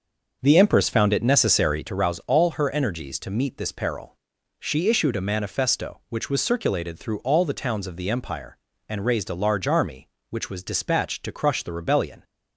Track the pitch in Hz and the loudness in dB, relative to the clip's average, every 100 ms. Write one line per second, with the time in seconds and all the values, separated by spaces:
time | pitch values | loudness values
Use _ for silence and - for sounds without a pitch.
0 | _ _ _ _ 131 160 202 107 - 113 | _ _ _ _ 6 8 8 6 4 4
1 | 104 98 120 139 110 - 82 76 73 95 | 4 4 4 4 4 2 2 0 -2 0
2 | 90 85 - 143 175 - 143 147 123 82 | 0 -2 0 2 2 0 -2 0 -2 -2
3 | 69 - - 104 135 - 95 - 92 71 | -8 -8 -4 -2 -4 -4 -8 -4 -4 -4
4 | - _ _ _ _ _ - 151 185 226 | -12 _ _ _ _ _ -4 0 0 2
5 | 147 101 95 107 101 - 131 - 80 - | 0 0 -2 -2 -2 -2 -2 -2 -6 -10
6 | _ 117 - 139 - 240 127 92 85 85 | _ -8 -2 -4 0 0 0 0 -4 -6
7 | - 107 131 156 170 - 127 110 92 85 | -6 -4 0 0 0 -2 -4 -4 -6 -4
8 | 90 123 - 76 62 - _ _ - 107 | -2 -2 -4 -8 -8 -20 _ _ -8 -4
9 | 104 117 95 87 104 104 135 160 95 65 | 0 -2 -2 -2 0 0 2 0 0 -6
10 | - _ _ 113 - 92 - 98 - 165 | -20 _ _ -8 -6 -8 -6 -6 -2 -2
11 | 87 - - - 147 - - 85 85 143 | -2 -6 -8 -2 -2 -2 -6 -6 0 0
12 | 78 - _ _ _ | 0 -8 _ _ _